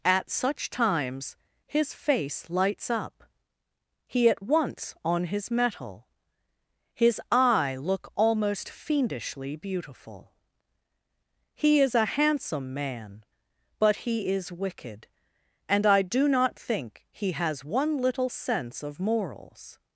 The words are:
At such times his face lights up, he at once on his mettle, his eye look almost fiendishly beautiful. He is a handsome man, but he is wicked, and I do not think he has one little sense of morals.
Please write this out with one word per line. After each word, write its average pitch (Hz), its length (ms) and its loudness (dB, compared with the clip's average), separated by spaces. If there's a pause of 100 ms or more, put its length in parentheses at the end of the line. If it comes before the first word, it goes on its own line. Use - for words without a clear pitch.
At 185 260 2
such - 400 -4
times 143 680 -2 (320)
his - 260 0
face - 560 -2
lights 185 400 0
up, 208 340 -4 (840)
he 240 220 6
at - 120 2
once 247 520 0 (120)
on 175 200 2
his 202 240 -6
mettle, 143 580 -2 (840)
his 233 280 2 (100)
eye 208 440 2
look 165 400 -4
almost 214 540 0
fiendishly 143 880 -4
beautiful. 156 760 -8 (1200)
He 302 260 4
is 269 160 2
a 220 100 4
handsome 208 680 -2
man, 117 500 -6 (560)
but 214 180 4
he 226 320 -4
is 190 220 -4
wicked, 165 560 -8 (600)
and 202 160 2
I 202 160 8
do 240 260 2
not 254 300 2
think 147 540 -6
he 190 220 -4
has 151 300 -2
one 277 340 0
little 254 320 0
sense 147 540 -4
of 147 160 -8
morals. 196 800 -4 (160)